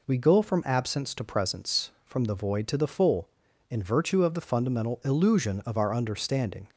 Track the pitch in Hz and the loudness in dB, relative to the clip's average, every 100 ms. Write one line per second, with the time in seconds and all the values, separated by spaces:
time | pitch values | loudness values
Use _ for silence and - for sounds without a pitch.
0 | - 131 151 196 214 180 143 127 127 143 | -2 2 6 4 4 -2 0 0 0 -6
1 | 135 - 110 107 95 90 - - - _ | -6 -8 -2 0 0 -4 -4 -4 -4 _
2 | _ 131 113 98 101 101 110 143 151 - | _ -2 -2 -2 -2 -2 -2 -2 -2 2
3 | 185 95 - _ _ _ _ 117 90 123 | 4 2 -4 _ _ _ _ -6 0 0
4 | 165 190 175 170 - 120 127 117 117 120 | 2 2 2 -2 -2 0 0 0 -2 -4
5 | 139 143 202 214 107 98 120 110 104 117 | -2 2 4 4 0 -4 -4 0 0 0
6 | 113 104 - 135 117 - 101 | -2 -4 -2 -2 -2 -6 -14